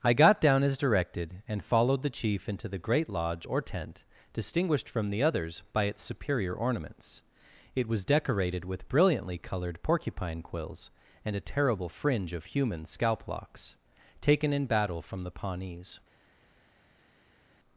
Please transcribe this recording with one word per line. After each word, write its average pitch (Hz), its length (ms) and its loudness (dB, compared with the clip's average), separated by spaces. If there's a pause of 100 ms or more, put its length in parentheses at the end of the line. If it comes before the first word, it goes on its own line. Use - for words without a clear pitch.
I 120 100 6
got 156 280 8
down 139 220 6
as 139 160 0
directed, 90 680 0
and 104 160 -2
followed 127 380 2
the 143 80 -2
chief 104 400 -2
into 101 180 -6
the 92 120 -6
great 135 280 0
lodge 85 400 -2
or 131 160 0
tent, - 440 -8 (260)
distinguished 160 580 0
from 104 200 0
the 101 120 0
others 104 420 0 (100)
by 104 120 2
its 104 160 -2
superior 107 520 -2
ornaments. - 680 -4 (540)
It 120 140 0
was 104 160 0
decorated 98 580 2
with 92 240 -6
brilliantly 123 500 2
colored 90 460 -6
porcupine 92 580 -2
quills 82 500 -8 (340)
and 104 100 -2
a 101 60 -4
terrible 110 480 0
fringe 101 440 -2
of 82 120 -6
human 101 400 -2
scalp - 420 -2
locks, - 480 -8 (460)
taken 147 320 4
in 143 140 0
battle 104 340 0
from 92 240 -8
the 87 60 -6
Pawnees. 90 680 -8 (1800)